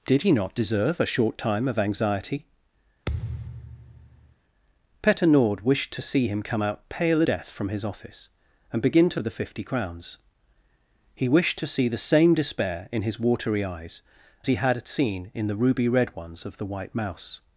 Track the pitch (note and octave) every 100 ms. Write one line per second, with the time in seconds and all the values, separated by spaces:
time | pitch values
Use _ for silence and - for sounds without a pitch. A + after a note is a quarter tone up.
0 | - C#3 G3+ C3 F#2+ - G#2 G#2+ A#2+ F3
1 | A2 - A2+ - A#2 G#2 C3 A2+ G2+ G2+
2 | G#2+ G2+ - C#3+ _ _ _ _ _ _
3 | - - - - - - - - - -
4 | - - - _ _ _ _ _ _ _
5 | G#3+ - E3+ D3 A2+ G2 A2 C#3 - -
6 | - C#3 A#2 G#2 - A2 G#2 - _ -
7 | E3+ D#3+ D#3+ F#2 - - G2+ G#2 G#2 -
8 | - - - _ _ _ _ - C3+ D#3+
9 | F3 C3 A2 - G#2+ - G#2 C3 F#2 E2+
10 | - - _ _ _ _ _ _ _ _
11 | _ - B2+ D3+ F3 - D3+ - A#2+ A2+
12 | - D#3 E3+ D#3+ C#3+ - G2 F2 G2 A#2
13 | G#2 G#2 A#2 A#2+ - G#2 G2 E2 E2+ -
14 | _ _ _ _ - B2 C3 B2 - -
15 | B2+ F#2+ F#2+ A2+ G#2 G#2 B2+ B2+ A#2+ B2+
16 | A#2+ - E2 E2 G2+ - G2 G2 F#2+ A#2
17 | G#2 E2+ - - _